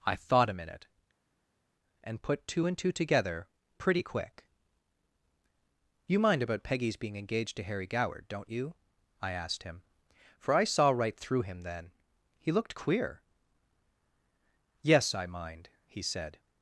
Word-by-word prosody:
I - - +2
thought 125 -3 +5
a - - -3
minute, 85 -3 -12 1.2
and 110 0 -9
put 145 0 -2
two 170 0 +1
and 180 0 -1
two 185 - +1
together 135 - +1 0.3
pretty 185 -2 +3
quick. - - -7 1.6
"You 190 +3 +4
mind 210 - +5
about 110 -4 -2
Peggy's 120 -5 -1
being 105 -3 -7
engaged 105 +2 -3
to 110 - -5
Harry 95 -1 -5
Goward, 120 +2 -2
don't 100 +1 -9
you?" 130 +8 -5 0.5
I 95 - -3
asked 90 -1 -4
him; 85 +2 -13 0.6
for - - +1
I - - +6
saw 150 -9 +6
right 115 -4 0
through 130 -1 0
him 90 -3 -11
then. 85 0 -9 0.5
He - - -1
looked - - 0
queer. - - -1 1.6
"Yes, 150 -7 +6
I 90 -2 -4
mind," 85 -1 -11 0.2
he - - -11
said. - - -4
110 Hz, 150 wpm, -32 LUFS, 90-145 Hz, 1.6 s, I